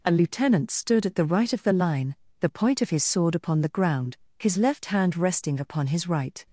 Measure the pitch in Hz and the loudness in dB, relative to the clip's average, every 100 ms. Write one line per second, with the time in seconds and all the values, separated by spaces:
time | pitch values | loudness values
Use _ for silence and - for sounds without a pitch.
0 | 185 170 170 - 269 190 - - - 226 | 2 2 2 2 2 2 0 -6 0 2
1 | 202 185 156 185 233 233 208 185 180 143 | 2 0 0 0 0 0 0 2 2 0
2 | 131 143 - _ 170 - 226 269 233 156 | -4 -6 -18 _ -4 0 0 0 0 -2
3 | - 190 170 170 - 156 156 - 185 135 | -2 0 0 0 0 0 0 0 0 0
4 | 127 - - _ 214 180 247 294 - 202 | -4 -8 -20 _ -2 2 0 0 -4 0
5 | 185 170 180 175 - 139 143 156 139 170 | 0 0 -2 -2 -4 -4 -4 -4 -2 -2
6 | 175 160 135 - - | -2 -2 -4 -10 -20